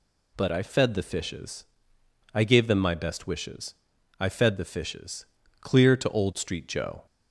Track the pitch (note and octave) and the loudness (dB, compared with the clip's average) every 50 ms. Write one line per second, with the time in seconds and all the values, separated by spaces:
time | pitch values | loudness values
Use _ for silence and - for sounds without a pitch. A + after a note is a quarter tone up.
0 | _ _ _ _ _ _ _ - G2+ F2+ E2 F2+ G#2+ - - C#3 C3+ A#2+ G#2+ F#2 | _ _ _ _ _ _ _ -4 -2 -2 -2 -4 -6 -2 0 0 0 2 0 -4
1 | - - - F2 - - - - - - - - - _ _ _ _ _ _ _ | -6 -4 -6 -6 -6 -6 -12 -12 -14 -14 -16 -18 -18 _ _ _ _ _ _ _
2 | _ _ _ _ _ _ - G#2+ A2 G#2 A#2+ A#2+ A#2 A2+ G#2 G2 F#2 F2+ E2+ D#2+ | _ _ _ _ _ _ 0 0 4 6 6 6 6 6 2 2 2 0 0 -2
3 | E2+ E2 - - - - E2+ - - - - - - - _ _ _ _ _ _ | -4 -6 -6 -8 -8 -8 -8 -8 -8 -12 -14 -14 -16 -16 _ _ _ _ _ _
4 | _ _ _ _ F#2+ F#2+ - - B2 A2+ G2+ F#2+ F2 - - F2 D2+ - - - | _ _ _ _ -4 -4 0 2 2 2 2 0 -8 -8 -8 -8 -8 -8 -12 -14
5 | - - - - - _ _ _ _ _ _ _ - - - C3 B2+ C3 C3 B2+ | -14 -14 -16 -16 -16 _ _ _ _ _ _ _ -6 4 6 6 8 8 6 4
6 | - - - A2 G2 G2 F#2 - - - F#2 E2 - - - D2+ G#1+ G1+ G1+ - | 0 -2 0 0 0 0 -2 -4 -8 -6 -8 -8 -8 -6 -6 -4 -4 -6 -8 -14
7 | - _ _ _ _ _ | -20 _ _ _ _ _